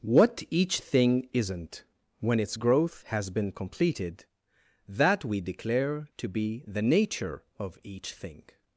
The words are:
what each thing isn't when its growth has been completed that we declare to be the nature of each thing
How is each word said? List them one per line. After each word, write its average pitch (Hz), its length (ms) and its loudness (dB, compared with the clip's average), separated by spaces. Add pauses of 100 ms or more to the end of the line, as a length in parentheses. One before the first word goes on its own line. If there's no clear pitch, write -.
what 170 460 6
each 180 300 0
thing 123 540 2
isn't 92 500 -4 (360)
when 113 200 2
its 104 160 -2
growth 127 540 2
has 101 220 -2
been 101 200 -2
completed 92 760 -4 (640)
that 151 360 2
we 107 160 -2
declare 131 680 -4 (100)
to 117 100 -6
be 107 400 -4
the 104 140 -4
nature 120 600 0 (160)
of 95 240 -8
each 98 300 -12
thing - 320 -14 (320)